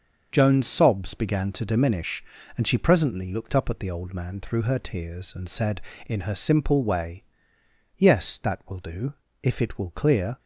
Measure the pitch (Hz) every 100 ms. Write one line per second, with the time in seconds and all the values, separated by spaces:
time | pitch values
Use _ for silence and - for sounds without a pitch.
0 | _ _ _ - 135 135 - - 160 98
1 | 90 - 104 98 98 - 107 113 139 92
2 | - - - - - - 113 117 - 180
3 | 151 92 92 104 - 135 - - 95 87
4 | 90 95 87 98 - 117 110 131 - 92
5 | 85 87 - - 90 - 107 101 - -
6 | - 107 104 101 - 151 147 143 110 87
7 | 82 87 _ _ _ _ _ _ _ _
8 | 190 107 - - 107 90 - 92 82 87
9 | 135 - _ _ 127 - 113 - 92 -
10 | 151 120 92 127